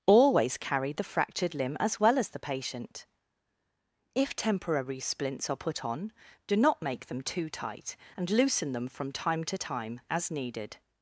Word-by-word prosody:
Always 220 Hz, -, +8 dB
carry 135 Hz, 0 st, -1 dB
the 180 Hz, -, -3 dB
fractured 180 Hz, -2 st, -1 dB
limb 140 Hz, 0 st, -2 dB
as 215 Hz, +1 st, +1 dB
well 225 Hz, +5 st, +7 dB
as 245 Hz, -, +1 dB
the -, -, -10 dB
patient. 130 Hz, -3 st, -6 dB, 1.1 s
If 270 Hz, +3 st, +1 dB
temporary 155 Hz, -11 st, -1 dB
splints 135 Hz, +1 st, -2 dB
are 140 Hz, -, 0 dB
put 155 Hz, +3 st, -5 dB
on 150 Hz, -, -4 dB, 0.4 s
do 205 Hz, -, +3 dB
not 290 Hz, +8 st, +5 dB
make 130 Hz, -3 st, -4 dB
them 125 Hz, -, -6 dB
too 160 Hz, +5 st, -3 dB
tight, -, -, -7 dB, 0.2 s
and 180 Hz, -2 st, -3 dB
loosen 220 Hz, -, +4 dB
them 120 Hz, 0 st, -3 dB
from 135 Hz, +2 st, -7 dB
time 165 Hz, +3 st, -1 dB
to 190 Hz, -, -2 dB
time 120 Hz, -6 st, -5 dB
as 170 Hz, +1 st, 0 dB
needed. 120 Hz, -7 st, -6 dB
155 Hz, 170 wpm, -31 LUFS, 130-205 Hz, 1.1 s, Always